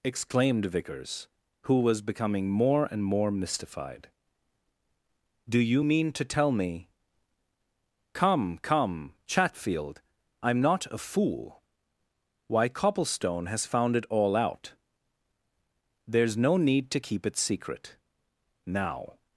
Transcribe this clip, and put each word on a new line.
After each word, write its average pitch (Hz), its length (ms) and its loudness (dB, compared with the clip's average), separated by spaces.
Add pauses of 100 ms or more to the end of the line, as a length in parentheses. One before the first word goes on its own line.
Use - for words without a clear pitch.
exclaimed 127 600 0
Vickers, 80 600 -6 (360)
who 131 160 4
was 117 220 4
becoming 104 480 -2
more 131 360 4
and 107 180 -4
more 104 280 2
mystified. - 760 -8 (1400)
"Do 117 120 2
you 120 240 2
mean 156 320 2
to 139 100 -6
tell 147 280 0
me 90 380 -2 (1200)
come, 131 480 2
come, 90 520 -2 (120)
Chatfield, 82 760 -2 (400)
I'm 120 200 2
not 170 260 2
a 117 100 -10
fool! 80 640 -4 (840)
Why 113 200 4
Copplestone 110 800 -2
has 110 180 -4
found 120 300 0
it 117 100 0
all 104 300 2
out - 380 -2 (1400)
there's 117 260 4
no 139 220 4
need 135 320 2
to 143 100 -2
keep 104 280 -4
it 104 100 -2
secret, - 640 -6 (680)
now. 87 520 -6 (180)